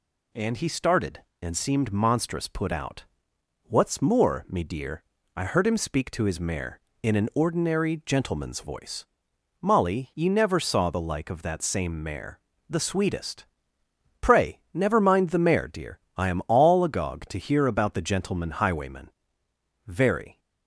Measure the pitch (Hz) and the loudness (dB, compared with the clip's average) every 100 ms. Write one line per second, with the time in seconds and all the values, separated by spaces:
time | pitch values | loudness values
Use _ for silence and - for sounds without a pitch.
0 | _ _ _ - 110 117 165 - 170 180 | _ _ _ -6 -4 -2 -4 0 2 2
1 | 73 - _ _ 85 85 - 139 127 98 | 0 -10 _ _ -6 -4 -2 0 0 2
2 | 113 117 - 73 - - 95 80 67 - | 2 2 -2 -8 -8 -6 -4 -4 -6 -12
3 | - _ _ _ _ _ _ 113 202 - | -20 _ _ _ _ _ _ 2 2 0
4 | 147 247 107 65 - 92 80 78 69 76 | 2 4 4 2 -4 -6 -4 -6 -6 -10
5 | _ _ _ - 92 165 208 226 - 135 | _ _ _ -8 0 2 2 0 0 -2
6 | 127 - 104 85 85 80 62 - _ _ | -2 -2 -2 0 -4 -4 -8 -14 _ _
7 | 113 107 107 - 170 170 170 160 160 160 | 0 2 0 0 0 0 0 0 -2 -4
8 | - 135 120 78 65 60 - 67 - - | 0 -2 0 -4 -6 -10 -10 -12 -10 -14
9 | - _ _ _ _ _ 180 208 90 117 | -14 _ _ _ _ _ 2 2 2 -2
10 | 127 - 175 202 220 180 - 107 87 87 | -6 -2 0 2 2 0 0 0 0 -2
11 | 80 76 - 87 85 80 - 101 87 82 | -4 -6 -6 -8 -8 -6 -4 -2 -2 -4
12 | 78 71 - - _ _ _ 160 - 190 | -6 -8 -12 -18 _ _ _ -4 -2 0
13 | 196 - - - _ _ _ _ _ _ | -2 -2 -8 -14 _ _ _ _ _ _
14 | _ _ - 226 76 - _ 160 196 226 | _ _ 6 6 4 -6 _ -2 2 4
15 | 196 190 180 175 170 127 - - 62 - | 6 4 4 2 4 4 0 -10 -12 -14
16 | _ - 92 90 - 117 156 180 175 95 | _ -4 0 0 2 6 8 6 2 -2
17 | 73 73 - 98 - 143 135 110 104 - | -4 -6 -10 -10 -2 2 2 2 0 -2
18 | 87 95 - 90 82 - 101 80 67 65 | -2 -2 -2 -4 -4 0 0 0 -6 -12
19 | 65 _ _ _ _ _ _ _ - 90 | -18 _ _ _ _ _ _ _ -12 0
20 | 131 85 - _ _ _ | 2 2 -6 _ _ _